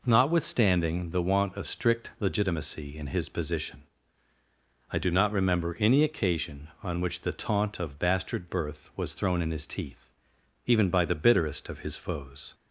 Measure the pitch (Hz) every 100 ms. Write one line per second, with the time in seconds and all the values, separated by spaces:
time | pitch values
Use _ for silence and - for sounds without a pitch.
0 | 123 117 143 165 - - 104 90 82 85
1 | 87 90 87 98 98 98 - - 117 117
2 | - - 101 92 95 82 73 - 73 76
3 | 71 87 78 87 80 82 - 69 - _
4 | _ _ _ _ _ _ _ _ _ 82
5 | 90 87 101 104 95 90 85 85 107 135
6 | 151 - 95 85 - 71 73 - 92 87
7 | 90 - 87 - - 104 104 - 80 69
8 | 87 92 - 110 87 90 76 73 - -
9 | 87 - 98 87 82 78 - - 76 -
10 | - _ _ _ _ _ - 113 98 90
11 | 82 78 120 107 80 71 - 73 80 -
12 | - 80 67 67 - - _